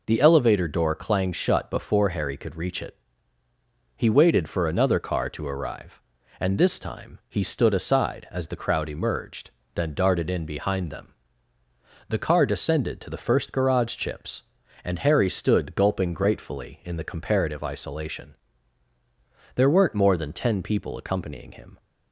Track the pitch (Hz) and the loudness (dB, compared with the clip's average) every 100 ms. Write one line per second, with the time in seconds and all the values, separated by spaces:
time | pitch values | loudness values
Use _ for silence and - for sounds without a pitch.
0 | - 110 147 165 120 98 85 85 80 78 | 0 4 6 6 6 4 2 2 0 0
1 | - 101 95 87 - 92 - 87 - 104 | 0 0 0 -2 0 0 0 -6 0 2
2 | 101 82 71 69 80 80 87 - - _ | 2 0 -4 -4 -8 -6 -6 -6 -10 _
3 | _ _ _ _ _ _ _ _ _ _ | _ _ _ _ _ _ _ _ _ _
4 | 117 113 170 113 80 95 80 90 131 92 | 4 6 6 4 0 -2 0 0 2 0
5 | - 67 65 - 73 69 62 55 - - | 0 -4 -4 -6 -6 -6 -6 -10 -16 -20
6 | _ _ _ - 95 101 180 - 82 55 | _ _ _ -4 -2 2 0 0 -8 -10
7 | - - _ 107 95 - 113 95 - 135 | -14 -20 _ -2 -2 2 2 2 2 0
8 | 80 53 - 90 82 - - 82 78 76 | 0 -6 -8 -8 -6 -6 0 0 -2 -4
9 | 113 76 50 - - _ _ - 82 73 | -2 -2 -6 -14 -16 _ _ -6 -4 0
10 | 95 87 80 90 78 76 - 95 85 - | 2 2 0 -4 -4 -4 -2 -2 -4 -8
11 | - _ _ _ _ _ _ _ _ - | -14 _ _ _ _ _ _ _ _ -20
12 | _ 107 - 175 139 98 - 160 87 65 | _ -6 2 2 4 2 0 0 -2 -6
13 | - 78 - 131 - - 131 127 117 - | -10 -8 0 0 0 -2 2 2 0 -4
14 | - - - - _ _ _ - - 87 | -6 -6 -12 -14 _ _ _ -10 -6 -2
15 | 139 151 95 - - 104 80 82 101 104 | 2 4 2 2 4 2 2 2 2 2
16 | 90 82 98 104 - 69 65 73 87 85 | -2 2 0 0 -4 -8 -8 -12 -8 -6
17 | 78 85 - 104 80 76 73 69 78 73 | -6 -8 0 0 0 -4 -6 -6 -6 -6
18 | 78 - 76 69 _ _ _ _ _ _ | -8 -8 -14 -20 _ _ _ _ _ _
19 | _ _ _ _ _ - 135 170 185 104 | _ _ _ _ _ 2 4 4 2 4
20 | 98 90 76 - 120 104 87 104 73 60 | 4 4 -2 -2 -2 -2 -2 -4 -2 -8
21 | - 95 - 60 58 - 58 - _ _ | -4 -4 -4 -12 -14 -18 -20 -20 _ _
22 | _ | _